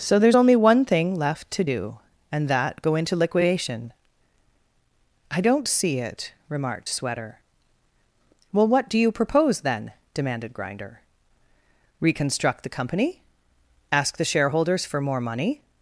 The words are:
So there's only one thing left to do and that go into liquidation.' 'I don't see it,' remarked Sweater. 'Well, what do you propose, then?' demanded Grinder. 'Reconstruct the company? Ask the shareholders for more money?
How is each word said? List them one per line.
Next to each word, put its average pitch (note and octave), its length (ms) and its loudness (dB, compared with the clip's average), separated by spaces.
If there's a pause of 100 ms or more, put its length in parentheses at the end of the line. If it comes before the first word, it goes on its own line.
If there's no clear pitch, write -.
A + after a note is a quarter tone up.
So - 160 2
there's A3+ 180 6
only B3+ 220 6
one A#3 300 6
thing F3 340 0
left D3+ 320 -4
to F#3+ 140 -2
do A2+ 380 -4 (300)
and D3 200 -2
that C3 320 -2
go D#3 140 0
into E3 200 -2
liquidation.' E3 760 0 (1400)
'I D#3+ 80 -2
don't B3 300 2
see C#3 300 0
it,' - 340 -10 (160)
remarked C3+ 400 -6
Sweater. A#2 540 -8 (1080)
'Well, G#3 160 4
what B3+ 220 2
do A3+ 80 0
you A3+ 140 4
propose, C4 500 2
then?' A2+ 300 -6 (240)
demanded A#2+ 360 -4
Grinder. G2+ 500 -12 (1000)
'Reconstruct D3 640 -2
the - 80 -10
company? F#3+ 500 -4 (680)
Ask C#3+ 260 -2
the E3 80 0
shareholders D#3+ 580 0
for - 160 -6
more C#3 220 -2
money? B2 420 -4 (180)